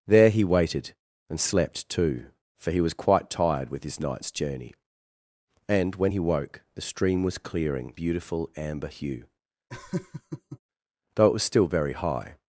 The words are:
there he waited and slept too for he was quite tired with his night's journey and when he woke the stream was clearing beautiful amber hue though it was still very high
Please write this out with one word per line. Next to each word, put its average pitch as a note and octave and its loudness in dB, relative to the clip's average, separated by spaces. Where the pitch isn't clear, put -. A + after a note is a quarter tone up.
there A2 10
he G#2 2
waited E2+ 2
and D#2+ -6
slept - -2
too C2 -2
for - -6
he F2 2
was E2 0
quite - 2
tired D2+ 0
with C#2 -8
his D2 -10
night's - -6
journey C2+ -6
and F#2+ 2
when F#2+ 0
he G2 -2
woke D#2+ -2
the - -14
stream F#2 0
was F#2 -2
clearing C#2 -4
beautiful E2 -4
amber D2+ -8
hue C#2 -8
though A2 6
it - 4
was - -2
still G2+ 2
very D2 -2
high C2+ -6